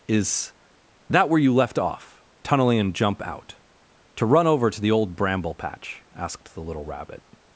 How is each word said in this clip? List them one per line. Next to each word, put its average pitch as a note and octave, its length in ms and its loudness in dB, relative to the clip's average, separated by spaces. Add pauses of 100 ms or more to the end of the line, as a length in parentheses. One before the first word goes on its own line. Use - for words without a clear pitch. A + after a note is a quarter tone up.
"Is - 460 -2 (560)
that F3 200 2
where D#3+ 100 4
you C3+ 140 4
left B2 260 2
off - 440 -6 (200)
tunneling B2+ 360 2
and F#2+ 160 0
jump G#2 280 0
out - 320 -12 (600)
to A#2+ 100 -2
run D#3 220 4
over B2 240 2
to G2+ 100 -10
the G#2+ 100 2
Old G#2+ 240 0
Bramble F#2 400 -2
Patch?" - 480 -12 (120)
asked - 400 -12
the E2 80 -10
little D#2 220 -8
rabbit. D2 380 -12 (340)